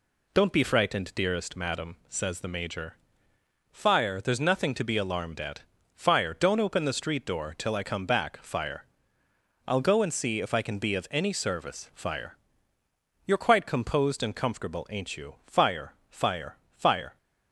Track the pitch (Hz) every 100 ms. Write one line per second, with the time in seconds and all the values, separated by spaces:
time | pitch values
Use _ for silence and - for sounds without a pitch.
0 | _ _ _ 180 196 156 127 120 104 104
1 | 90 - 92 90 - - 87 85 85 85
2 | _ - 98 90 90 87 85 85 82 -
3 | _ _ _ _ _ _ _ - 214 180
4 | 107 95 127 120 156 190 160 123 113 110
5 | 95 90 85 78 76 73 - _ _ _
6 | - 160 85 - 180 214 208 185 147 -
7 | - 147 - 85 76 - 113 107 98 101
8 | 92 117 76 - - 87 73 71 - _
9 | _ _ _ _ _ _ - 131 139 214
10 | 196 - 127 110 101 117 107 104 107 95
11 | - 143 202 190 107 87 73 - - -
12 | - 76 58 - _ _ _ _ _ _
13 | _ _ - 196 - 220 - 135 113 151
14 | 139 135 113 - 127 107 95 82 - 104
15 | 90 - 71 - _ - 135 87 139 _
16 | _ - 110 90 71 - _ _ 160 95
17 | 65 _ _ _ _